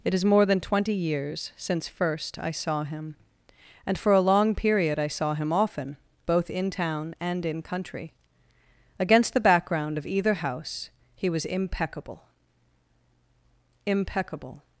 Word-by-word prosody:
It - - 0
is 190 +1 +2
more 205 0 +7
than 195 -1 +3
twenty 205 +3 0
years 155 -6 -3
since 175 -4 -3
first 160 -4 -3
I - - -3
saw 155 -1 -2
him; 155 0 -9 0.7
and 190 -1 -1
for 210 -2 +4
a 190 - +8
long 200 +3 +5
period 195 -9 +2
I 150 -1 0
saw 150 +1 -2
him 155 +1 -2
often, 150 -8 -1 0.3
both 175 0 +2
in 190 +1 -2
town 160 -3 -3
and 175 0 -3
in 160 0 -3
country. 175 -1 -8 0.9
Against 225 +7 +5
the - - +6
background 170 -7 +3
of 150 - -6
either 205 +2 +2
house 125 - -6 0.3
he 185 - -1
was 165 -3 -2
impeccable 185 -4 -5 1.6
impeccable. 195 -1 -3
175 Hz, 145 wpm, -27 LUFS, 155-195 Hz, 1.6 s, a